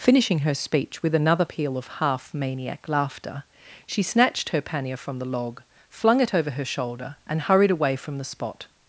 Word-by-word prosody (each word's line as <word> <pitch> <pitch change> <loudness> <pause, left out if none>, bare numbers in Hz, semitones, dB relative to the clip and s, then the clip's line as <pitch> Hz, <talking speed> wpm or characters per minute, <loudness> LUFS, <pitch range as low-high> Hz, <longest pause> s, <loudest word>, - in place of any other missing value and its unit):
Finishing 250 - +5
her 145 0 +1
speech 145 +3 -2
with 165 -1 +1
another 160 +3 +4
peal 145 -5 -4
of 130 0 -8
half 130 -2 -1
maniac 130 0 -5
laughter, 145 -1 -3 0.4
she 205 - -1
snatched 235 +7 +3
her 155 -3 0
pannier 135 -4 -5
from 130 0 -8
the 130 - -6
log, 120 -1 -5 0.3
flung 230 +4 +4
it 235 -5 +1
over 155 -5 +2
her 140 +2 -4
shoulder, 125 +2 -5
and 155 0 -2
hurried 195 +5 +6
away 150 -7 +2
from 145 +1 -8
the 135 - -6
spot! 135 - -8
145 Hz, 190 wpm, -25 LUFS, 130-165 Hz, 0.4 s, hurried